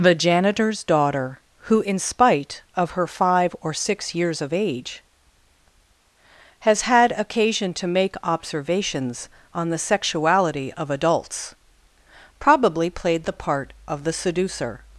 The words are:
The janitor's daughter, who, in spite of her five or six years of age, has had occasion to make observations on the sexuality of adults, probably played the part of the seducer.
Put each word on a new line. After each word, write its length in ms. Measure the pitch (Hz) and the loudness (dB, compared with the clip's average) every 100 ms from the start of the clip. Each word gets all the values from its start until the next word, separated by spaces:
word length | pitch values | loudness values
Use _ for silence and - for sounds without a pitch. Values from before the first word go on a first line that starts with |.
The 140 | 180 | 4
janitor's 680 | 170 165 175 196 208 220 208 | 4 4 4 2 2 -2 -2
daughter, 580 | - 160 143 139 131 127 _ _ | 0 2 2 0 -6 -10 _ _
who, 160 | - 220 | 0 0
in 180 | 196 190 | 2 -2
spite 640 | - - 247 151 139 - _ | -4 4 4 4 -2 -14 _
of 160 | - 175 | -4 -2
her 140 | - | -2
five 500 | 170 - 185 180 180 - | -4 0 2 4 2 -2
or 100 | 160 | -8
six 440 | 147 - 202 - | -4 -4 -4 -6
years 260 | 170 170 156 | -2 -2 -2
of 100 | 139 | -4
age, 520 | 170 214 123 - - _ _ _ _ _ _ _ _ _ _ _ _ _ - - _ | -2 -2 -4 -10 -16 _ _ _ _ _ _ _ _ _ _ _ _ _ -20 -20 _
has 200 | 226 214 | 2 2
had 300 | 220 240 240 | 4 6 6
occasion 600 | 156 208 233 220 214 190 | 2 -4 0 0 0 -4
to 120 | 170 180 | -4 -2
make 280 | 180 190 - | 0 0 -2
observations 1040 | - 165 - 160 139 185 202 147 127 120 - - _ | -4 -4 -4 -6 -2 -2 -2 -4 -6 -8 -14 -20 _
on 140 | 175 165 | -6 -4
the 100 | 165 | -4
sexuality 920 | - 196 - 165 156 185 175 143 131 | 0 0 0 0 2 2 2 -2 -8
of 180 | - 147 | -8 -6
adults, 640 | 139 160 151 - - - - _ _ _ _ _ - - _ | 0 2 0 -2 -12 -12 -18 _ _ _ _ _ -20 -20 _
probably 480 | 277 302 226 160 170 | 2 4 4 2 -4
played 360 | - 180 165 | -2 -2 0
the 100 | 165 | -2
part 400 | - - 139 135 - - | -8 -4 -4 -4 -14 -10
of 180 | 147 | -6
the 100 | 147 | -4
seducer. 720 | 160 185 170 190 - 127 107 - | -2 -2 -2 -4 -4 -8 -8 -18